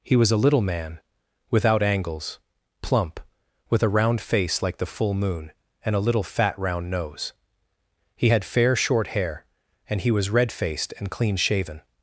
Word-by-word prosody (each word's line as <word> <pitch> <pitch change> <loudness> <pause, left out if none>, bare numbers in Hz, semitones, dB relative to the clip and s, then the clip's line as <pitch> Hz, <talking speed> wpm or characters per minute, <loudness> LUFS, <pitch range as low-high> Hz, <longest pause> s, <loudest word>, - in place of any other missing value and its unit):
He 130 - +2
was 115 -3 +6
a 110 - +4
little 140 +4 +5
man, 85 -4 -4 0.5
without 110 -1 +4
angles, 90 -6 -2 0.4
plump, 80 - 0 0.5
with 115 0 +2
a 110 - +4
round 110 +2 +2
face 95 -5 0
like - - -2
the - - -3
full 105 -3 -2
moon 90 -6 -3 0.3
and 110 - 0
a - - +2
little 115 +1 +1
fat 100 +3 0
round 90 -2 -3
nose. 85 -5 -5 0.8
He 120 - +3
had 115 -4 +4
fair 120 +8 +3
short 115 -2 +2
hair, - - -3 0.4
and 105 -3 -2
he 120 - +1
was 100 -2 +1
red 120 +1 +3
faced 80 -8 -3
and 100 -1 -6
clean 105 -4 -1
shaven. 90 -5 0
100 Hz, 175 wpm, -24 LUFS, 90-115 Hz, 0.8 s, was